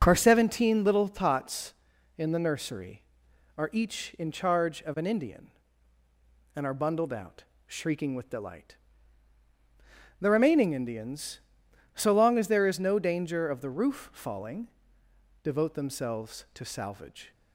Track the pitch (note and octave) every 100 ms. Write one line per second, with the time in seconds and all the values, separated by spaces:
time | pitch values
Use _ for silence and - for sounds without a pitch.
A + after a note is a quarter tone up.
0 | F3 F3 A#3 A#3 A3+ - A3+ A3 G3+ G#3
1 | G3 G3+ F3+ C3 - - - _ _ _
2 | _ - D#3+ E3+ E3+ D3 - G#2+ F#2 G2
3 | _ _ _ _ _ - D#3 A3 A3+ -
4 | - - D#3+ - F#3 F3 E3+ D3+ D#3 D3+
5 | F3 A3+ B2 - - _ _ _ _ _
6 | _ _ _ _ _ - C#3+ C3+ D3+ D#3+
7 | D#3+ A#2 F#2 - _ _ _ - E3 D3+
8 | D3 B2+ A#2 A#2+ G2+ E2+ - - _ _
9 | _ _ _ _ _ _ _ _ - -
10 | - _ G3+ G#3+ C4+ D#4+ G3 C#3 A#2+ A2+
11 | A2+ D3 - - _ _ _ _ _ -
12 | G#3+ G3+ A3+ A#3+ G#3+ G#3 G3 F3 F#3+ G3+
13 | F3 F3 E3+ E3+ D#3+ B2+ C3+ C3+ C4+ C4
14 | - - C3 G2+ G#2+ F3 A#3 _ _ _
15 | _ _ _ _ D#3 C#3 D#3 D#3 C#3 -
16 | B2 A2 A2 - - - A#2+ - G2+ G2+
17 | D2 - - _ _